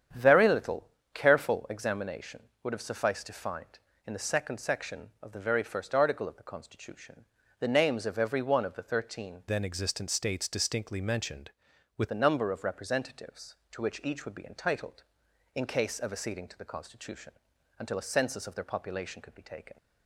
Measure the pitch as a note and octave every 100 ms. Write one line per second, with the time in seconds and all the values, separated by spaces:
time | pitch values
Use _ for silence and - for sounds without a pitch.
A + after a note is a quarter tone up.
0 | _ B2 C3 D#3+ G#3+ C3 - E2+ - _
1 | _ - C#3+ C#3+ - F#2+ - A2 A2+ G2+
2 | G2 G#2 - - _ _ B2 A2+ - A2+
3 | G#2+ G2 - - A2 E2+ - - _ _
4 | - G#2 - D3+ - B2 - C#3 - F2
5 | - _ A2 G#2 G2+ A#2 A2 G2 - C3+
6 | D3 - F#2+ - - F2+ - - - -
7 | - - A2+ _ _ _ B2+ C3+ D#3+ A#2
8 | G#2 G2 A2+ C3+ B2+ C#3 G2 - - A#2
9 | A2+ - G2 F2 - G#2 F#2+ F2 F#2+ -
10 | F#2+ - A2+ F#2 - G2+ - A#2 G#2 G2
11 | G2 A#2 - C#2 C#2+ _ _ _ _ -
12 | A2 G#2 C#3 D3 G#2 F#2+ G2 - G2 C3
13 | B2+ - - - - - _ - A2+ -
14 | C#3 C#3+ G#2+ G2+ F2 - F3+ D3+ - -
15 | _ _ _ _ _ C3+ B2+ C3+ A2 -
16 | A2 G2 A#2 F2+ F2+ - - D#2+ - -
17 | - F2 - _ _ _ _ _ A#2 G2
18 | - C#3 B2+ G2+ - F#2+ F#2 G2+ G2+ F#2
19 | F2+ - - - - - - - _ _